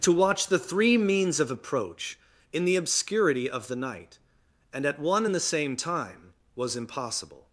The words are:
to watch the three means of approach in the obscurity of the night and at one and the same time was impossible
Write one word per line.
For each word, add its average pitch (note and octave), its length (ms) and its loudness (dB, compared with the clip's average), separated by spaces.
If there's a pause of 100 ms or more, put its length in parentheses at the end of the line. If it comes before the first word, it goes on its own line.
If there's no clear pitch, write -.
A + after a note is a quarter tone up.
to F#3 100 4
watch F#3+ 360 4
the F#3 100 2
three A3+ 400 4
means G3 420 2
of C3+ 120 2
approach A2+ 640 -4 (340)
in F3 140 0
the F3+ 100 4
obscurity E3+ 720 2
of B2 200 -6
the B2+ 80 -6
night B2 420 -8 (560)
and C3+ 100 -6
at C#3+ 140 0
one F#3+ 300 2
and G3+ 100 0
the E3 60 0
same D3 340 -2
time A2 600 -6 (200)
was B2 220 -4
impossible A2+ 760 -8